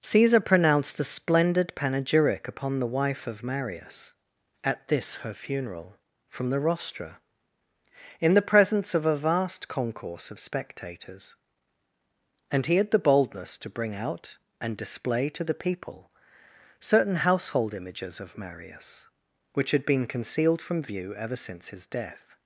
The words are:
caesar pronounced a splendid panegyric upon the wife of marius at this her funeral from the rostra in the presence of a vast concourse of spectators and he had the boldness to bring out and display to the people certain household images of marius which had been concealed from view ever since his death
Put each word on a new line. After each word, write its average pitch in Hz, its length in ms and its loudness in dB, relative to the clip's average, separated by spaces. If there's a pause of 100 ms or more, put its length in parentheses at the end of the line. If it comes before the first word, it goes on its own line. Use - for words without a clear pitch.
caesar 226 360 6
pronounced 165 600 4
a 143 40 0
splendid 170 720 2
panegyric 135 720 2
upon 135 320 -4
the 127 80 0
wife 135 400 -2
of 107 160 -8
marius 123 680 -8 (500)
at - 240 -2
this - 300 -2
her 110 160 -8
funeral 101 640 -6 (320)
from 127 220 -4
the 139 100 0
rostra 143 600 -4 (1000)
in 170 140 6
the 196 80 6
presence 202 540 4
of 156 100 2
a 156 100 4
vast 165 520 -2
concourse 110 640 -6
of 104 80 -12
spectators - 960 -10 (1120)
and 135 180 0
he 170 100 4
had 208 140 2
the 214 80 4
boldness 135 580 2
to - 120 -10
bring 113 240 -4
out 120 440 -6 (240)
and 113 160 -4
display 123 520 -2
to - 140 -8
the 160 120 0
people - 560 -8 (680)
certain 208 380 2
household 143 560 2
images 92 480 -10
of 92 160 -14
marius 87 720 -14 (460)
which - 160 0
had 139 160 2
been 135 180 4
concealed 160 560 0
from 170 220 -4
view 98 320 -6
ever 113 220 -6
since 87 320 -10
his 95 180 -14
death - 480 -8 (100)